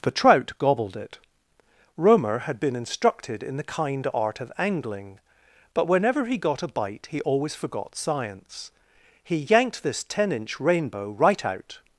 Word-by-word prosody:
The - - +1
trout - - +6
gobbled 115 -8 +1
it. - - -12 0.8
Romer 165 - +5
had 150 +2 -6
been 140 -5 -1
instructed 120 - -1
in 135 - -7
the 150 - -5
kind 140 -4 -4
art 110 +2 -2
of 125 - -10
angling, 110 - -4 0.5
but - - +1
whenever 235 +9 +3
he 255 +1 -1
got 145 -4 -2
a - - -2
bite 105 -5 -6
he 150 -2 -5
always 140 +3 -1
forgot - - -8
science. 120 -11 -6 0.5
He 170 - -3
yanked 225 - +3
this - - -3
ten 210 -2 0
inch 110 +2 -5
rainbow 135 - 0
right 180 - +3
out. - - -6
140 Hz, 160 wpm, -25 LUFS, 110-185 Hz, 0.8 s, trout